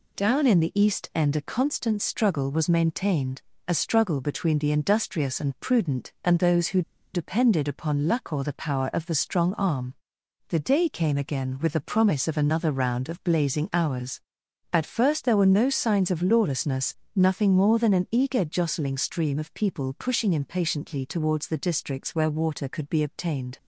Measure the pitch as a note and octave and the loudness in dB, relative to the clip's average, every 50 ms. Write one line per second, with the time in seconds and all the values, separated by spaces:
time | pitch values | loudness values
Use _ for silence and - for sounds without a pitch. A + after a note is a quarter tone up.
0 | _ _ _ - G3 G#3 B3+ D4 D4+ C4 G3+ F3 D#3+ E3+ _ G3+ G3+ G#3+ - - | _ _ _ -2 0 0 2 2 4 4 4 4 2 2 _ 2 2 2 2 -2
1 | - - _ E3+ D3+ C#3+ C#3+ D3+ - - - A#3+ C4+ D4 - - - A3+ G#3+ G#3 | -12 -6 _ 0 0 2 0 -2 -4 -4 -2 -2 -2 -2 -2 -4 -2 -2 -2 -2
2 | - - - - A3+ G3+ E3 D3 C3+ C#3 C#3 D#3+ D#3 - E3+ E3+ E3 E3 - - | -4 -6 -2 0 0 0 0 0 -4 0 0 0 2 2 2 2 2 0 0 -2
3 | F#3+ G3+ F#3 D3 C3 C3 C3 - _ - - - _ - E3+ - - - - A3+ | -2 0 0 0 0 -2 -6 -8 _ -20 -20 -12 _ -4 -4 -4 -2 0 2 2
4 | A3 - D#3 C3+ C3 D3 - - - E3 D#3 D3 D3 D3 D3+ D3+ C#3+ - G3+ A3+ | 2 2 -2 -2 -2 -4 -4 -2 0 0 0 2 0 0 0 0 2 2 0 0
5 | - - - E3 C#3+ C3+ - - D#3 C#3 C3+ _ - - B3+ A#3+ F3 - C3 B2 | 0 -4 -4 -2 -2 -2 -4 -4 -4 -4 -4 _ -2 0 0 2 2 0 -2 -4
6 | - - _ _ - F3+ F3 E3 F#3 F3 F3 F3 E3+ - - F#3 E3+ _ _ _ | -4 -10 _ _ 0 0 2 4 4 2 2 2 0 0 0 -2 -2 _ _ _
7 | _ _ - F3+ E3 - - A3 B3+ A#3+ G3 D#3+ C#3+ D3 C#3 - - D#3 D3 C#3+ | _ _ -6 -6 -6 -2 0 2 4 4 4 2 0 -2 -4 -4 -2 -2 0 0
8 | C#3+ E3 A3 B3+ _ - D#3 C#3 C3+ D3 - - - D#3 C#3 C3+ C3 - - E3+ | 2 0 0 -2 _ -4 -4 -2 -2 -4 -6 -6 -4 -2 -2 0 -2 -2 -2 -4
9 | D#3+ - D#3+ - - - - F3+ E3+ F3+ - - G#3 F#3 D3 C3 B2 B2+ - _ | -4 -2 -4 -4 -4 -2 0 0 0 0 0 0 -2 0 0 -2 -4 -8 -10 _
10 | _ _ _ _ _ _ _ _ _ _ - D#3 D3 - C4+ D#4+ F4+ D#4+ - - | _ _ _ _ _ _ _ _ _ _ -4 -2 0 2 2 2 2 -2 0 0
11 | E3 D3+ C#3+ C#3 C#3 - D3+ C3+ C3 C3 C3 C3 D3+ D#3+ - - - - - A3 | 0 0 0 0 -2 -2 -4 -4 -2 -4 -4 -2 -2 -2 -2 -2 -4 -2 0 2
12 | A3+ G#3 E3 C3+ - E3+ D3 D3+ D3 D3 D#3 D#3+ E3 D#3+ C3+ C3+ C3 B2 B2 B2 | 2 2 2 0 -2 -2 0 0 0 2 0 0 0 -2 0 0 -2 -2 -2 -2
13 | B2+ E3 E3+ - _ F3+ E3 D#3+ D3 C#3 - D#3 D3+ - - F3 E3+ D3+ C3 B2+ | -4 -6 -8 -6 _ 0 2 2 2 0 0 -2 -4 -2 0 0 0 0 -2 -4
14 | B2+ B2+ - - _ _ _ _ _ _ _ _ _ _ - E3 D#3 - - - | -6 -8 -10 -14 _ _ _ _ _ _ _ _ _ _ -2 -2 -2 -2 0 2
15 | A#3+ C#4+ D4+ - - B3+ A3 G3+ G3 G3 F#3+ G3+ A#3 C4+ C4+ - - A#3+ G#3 G3+ | 2 2 2 0 0 2 2 4 6 6 6 4 2 0 -2 -2 -2 0 2 2
16 | F#3+ - F3+ D#3+ F3 F#3 A3+ A#3 G#3+ D3+ C3+ - - C#3 C3 C3+ - - - - | 2 0 0 0 2 2 2 2 2 0 -2 -2 -2 -2 -2 -2 -2 -6 -8 -12
17 | - _ _ G3 F#3 F#3 F#3 - G#3+ G3 F#3+ F#3 F#3+ G#3 A3+ A3 A#3 A3 G3 F3+ | -20 _ _ 2 2 2 2 2 2 4 4 4 4 4 4 2 2 2 2 2
18 | F3+ _ - A#3+ C4+ C4+ - A#3 F3 D3+ - F3+ E3+ E3 - - D3 C#3 C3+ C3 | 0 _ 0 0 0 0 0 -2 -2 0 -2 -2 -2 -2 -2 -4 -2 -2 -2 -4
19 | - - - E3+ E3 D3 C#3 D3+ D#3 - _ - G#3+ G3 - - C3+ C3 C3+ _ | -6 -6 -2 -2 0 0 0 -2 -4 -6 _ -2 -2 -2 0 -2 -4 -4 -4 _
20 | - B3+ B3 - - G3+ E3+ D3+ C#3 _ - F#3 E3+ - - D3 - - - C#3 | -4 -4 -2 0 0 0 0 0 -2 _ -2 -2 -2 -2 -2 -6 -6 -4 -6 -6
21 | C3 - - E3+ D3+ D#3 D#3 D3+ - - D#3+ D3 - F3+ E3 - - - C#3 C3+ | -6 -4 -4 -2 0 0 0 -2 -2 -4 -6 -2 -2 -2 -4 -4 -4 -6 -8 -6
22 | - - - D#3+ D#3 D#3 D3 D#3 D#3+ D#3+ D3 - C#3+ C3 - - C#3+ - - D3+ | -6 -6 -2 -2 0 0 0 0 -2 -2 -2 -4 -6 -6 -4 -6 -6 -2 0 0
23 | D3+ D3 _ - - F3 D3+ C3+ B2+ B2+ B2+ - _ | 0 -2 _ -6 -4 -2 -2 -2 -4 -6 -10 -12 _